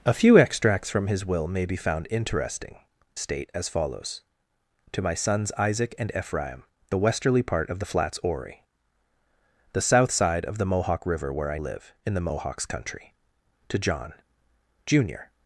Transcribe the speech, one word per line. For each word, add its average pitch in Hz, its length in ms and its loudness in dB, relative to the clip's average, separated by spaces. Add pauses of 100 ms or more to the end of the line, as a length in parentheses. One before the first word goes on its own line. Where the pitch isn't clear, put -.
A 117 120 4
few 226 240 10
extracts 110 500 2
from 101 160 0
his 98 220 -2
will 85 200 0
may 92 180 -2
be 92 100 -4
found 82 340 -2
interesting. 110 680 -4 (360)
Estate - 400 -6
as - 160 -6
follows: 67 540 -4 (680)
To - 80 -4
my 87 140 0
sons 104 440 0
Isaac 107 400 0
and 110 160 -4
Ephraim, 69 500 -6 (260)
the 95 80 0
westerly 123 440 2
part 82 280 -2
of 95 100 -6
the 107 80 -6
flats 82 340 -2
ori 73 440 -6 (1040)
The 117 80 0
south 127 320 4
side 85 360 0
of 104 120 -6
the 101 80 0
Mohawk 90 400 0
River, 73 260 -2
where 73 200 -2
I 76 80 -6
live, - 380 -8 (100)
in 104 100 -2
the 92 60 0
Mohawks' 73 460 -4
country; - 480 -10 (540)
to 101 100 -2
John, 82 340 -2 (760)
Junior. 120 420 2 (160)